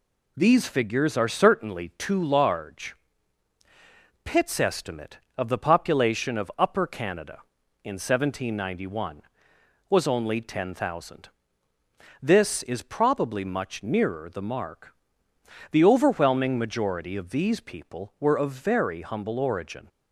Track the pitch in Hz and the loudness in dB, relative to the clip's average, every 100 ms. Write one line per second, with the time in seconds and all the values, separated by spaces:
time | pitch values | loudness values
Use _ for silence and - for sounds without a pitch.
0 | _ _ _ - 196 254 - 139 110 123 | _ _ _ 2 4 6 4 -2 0 0
1 | 151 123 113 - 202 208 110 87 87 - | 0 0 -2 6 6 6 -2 -8 -10 -10
2 | - 196 160 143 131 85 76 - - - | -2 -2 2 4 4 0 -6 -16 -16 -16
3 | _ _ _ _ _ _ _ _ - - | _ _ _ _ _ _ _ _ -20 -20
4 | _ _ - 339 339 - 110 - - 80 | _ _ 0 0 0 0 0 0 -12 -14
5 | - - _ - 117 127 147 165 - 143 | -16 -20 _ -6 -2 0 4 4 4 2
6 | 117 110 - 113 98 - 185 196 175 - | 2 0 -4 -4 -6 -2 -2 0 -4 -6
7 | 110 87 76 80 _ _ _ _ 107 98 | -8 -8 -12 -18 _ _ _ _ -12 -10
8 | - 127 143 - 120 107 95 90 95 104 | 0 0 0 -2 -6 -4 -6 -8 -8 -8
9 | 90 73 _ _ _ _ _ _ _ 196 | -8 -10 _ _ _ _ _ _ _ 2
10 | 151 123 113 113 113 107 92 87 95 85 | 2 0 0 -4 -4 -6 -6 -6 -6 -6
11 | - - - _ _ _ _ _ _ _ | -14 -20 -20 _ _ _ _ _ _ _
12 | - - 135 196 202 - - 123 - - | -20 -10 4 6 6 -4 -6 -8 -8 0
13 | 233 - 139 107 95 92 95 - 101 202 | 2 2 -2 -4 -4 -6 -6 -8 -2 0
14 | 180 82 82 98 101 127 85 80 - _ | 0 -4 -10 -10 -6 -6 -8 -12 -20 _
15 | _ _ _ _ _ - - 156 180 254 | _ _ _ _ _ -20 0 6 8 8
16 | 294 202 139 131 131 127 113 117 104 87 | 4 4 2 4 0 -2 -2 -2 -2 -4
17 | 85 98 87 131 196 226 - 110 - 85 | -6 -8 -6 -2 -2 -4 -8 -16 -14 -14
18 | 101 _ 147 135 143 131 196 240 120 85 | -14 _ 0 2 -2 -4 -2 0 -2 -6
19 | - 107 101 120 135 98 80 71 - _ | -8 -8 -6 -4 -2 -4 -6 -16 -18 _
20 | _ | _